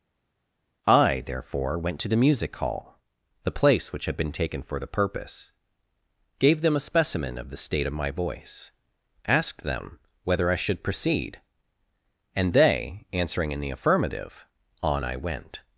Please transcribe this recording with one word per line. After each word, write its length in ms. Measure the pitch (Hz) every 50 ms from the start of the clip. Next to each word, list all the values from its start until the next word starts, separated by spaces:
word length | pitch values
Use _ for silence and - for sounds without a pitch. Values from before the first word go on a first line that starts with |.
| _ _ _ _ _ _ _ _ _ _ _ _ _ _ _ _ _
I, 340 | 104 117 143 139 95 69 65 58
therefore, 520 | - 64 65 - - - 71 65 67 78
went 220 | 85 82 90 80 73
to 60 | -
the 80 | 98 110
Music 400 | 113 127 147 151 120 82 71 -
Hall, 420 | - 69 60 53 50 - - _ _ _ _ _ _ _ _ _ _ _
the 80 | -
place 420 | - - - 147 127 87 - - -
which 120 | 78 -
had 120 | 82 71
been 140 | - 80 76
taken 320 | 73 - 85 80 - 69 65
for 160 | - 73 69
the 80 | 67
purpose, 640 | - - - 101 98 - 98 87 - - - - - _ _ _ _ _ _ _ _ _ _ _ _ _ _ _ _ _ _
gave 220 | 135 143 160 156
them 140 | 156 160 151
a 60 | 143
specimen 560 | - - - 165 165 - - 85 71 64 60
of 120 | 62 62 65
the 80 | 67
state 300 | - - - - 78 69
of 60 | 69 71
my 160 | 76 73
voice, 640 | 71 69 90 87 80 55 - - - - - - - _ _ _ _ _ _ _ _ _ _ _
asked 360 | - 117 147 - - - - -
them 340 | 76 65 55 50 50 - - _ _ _ _ _
whether 260 | 90 90 82 87 87
I 60 | 90
should 280 | 87 - - 95 - -
proceed, 560 | - 98 - - 160 165 92 64 53 - - _ _ _ _ _ _ _ _ _ _ _ _ _ _ _ _ _ _ _
and 200 | 98 92 92 82
they, 520 | 127 156 139 82 60 57 65 87 104 - _
answering 400 | - 90 87 82 - 92 80 76
in 80 | 71 71
the 120 | 71 69
affirmative, 760 | 65 - - 151 180 185 98 71 - 50 50 50 - - - _ _ _ _ _ _ _
on 220 | - 80 71 69
I 140 | 62 62 64
went. 460 | 65 76 87 76 60 - - - - _ _ _